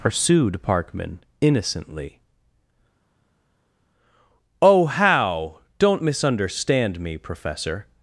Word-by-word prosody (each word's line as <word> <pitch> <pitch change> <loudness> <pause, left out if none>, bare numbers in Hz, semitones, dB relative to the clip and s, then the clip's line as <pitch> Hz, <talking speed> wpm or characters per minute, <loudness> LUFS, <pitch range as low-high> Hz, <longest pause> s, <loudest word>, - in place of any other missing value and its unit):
pursued 125 - +1
Parkman, 90 -4 -4 0.2
innocently. 95 - -2 2.4
"Oh, 185 -1 +7
how, 140 - +1 0.2
don't 200 -4 +3
misunderstand 130 - -1
me, 85 -2 -9
Professor. - - -8
125 Hz, 65 wpm, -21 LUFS, -, 2.4 s, Oh